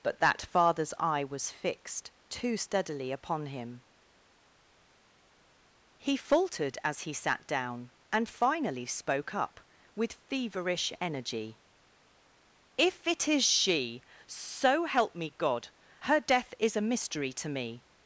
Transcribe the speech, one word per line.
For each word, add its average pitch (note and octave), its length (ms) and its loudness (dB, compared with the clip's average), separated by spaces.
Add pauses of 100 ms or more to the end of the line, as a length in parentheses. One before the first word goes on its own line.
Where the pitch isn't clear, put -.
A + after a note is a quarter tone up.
But - 160 -2
that - 220 4
father's E3+ 580 6
eye D#3 240 4
was C#3 280 -4
fixed - 600 -6 (180)
too A#3+ 280 -2
steadily D3 540 -2
upon D3+ 360 -4
him; B2 380 -8 (2000)
he C#4 220 -2
faltered C#4 680 0
as D3+ 180 -4
he D#3 120 -8
sat - 320 -2
down, B2 460 -4 (200)
and A3+ 160 0
finally A#3+ 600 0
spoke - 480 -4
up, F3 240 -4 (360)
with A3+ 280 -4
feverish F#3 760 -2
energy: B2 600 -6 (1160)
"If - 280 2
it E4 220 0
is D4 160 4
she, B2+ 580 2 (240)
so - 600 2
help B3+ 300 2
me, E3 220 -6
God, B2+ 300 0 (340)
her D4+ 180 4
death B3 400 2
is A3 180 2
a G#3+ 120 2
mystery D3 440 -2
to - 160 -6
me! A#2+ 340 -6 (240)